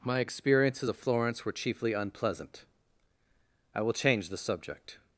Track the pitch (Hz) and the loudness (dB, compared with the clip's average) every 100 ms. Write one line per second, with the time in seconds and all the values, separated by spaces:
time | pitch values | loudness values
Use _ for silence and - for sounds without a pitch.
0 | 123 127 123 - 139 135 135 127 127 - | 0 0 -2 -2 4 6 6 2 -4 -2
1 | - 120 117 117 107 - 123 110 117 104 | 0 2 2 -2 -6 -4 -4 -2 0 0
2 | 104 - 113 82 76 - - _ _ _ | -4 -2 -2 -2 -8 -14 -20 _ _ _
3 | _ _ _ _ _ _ _ - 110 - | _ _ _ _ _ _ _ -4 -2 2
4 | 139 113 85 95 - 92 - 73 - - | 2 2 -2 -6 -4 -4 -6 -14 -14 -20
5 | _ | _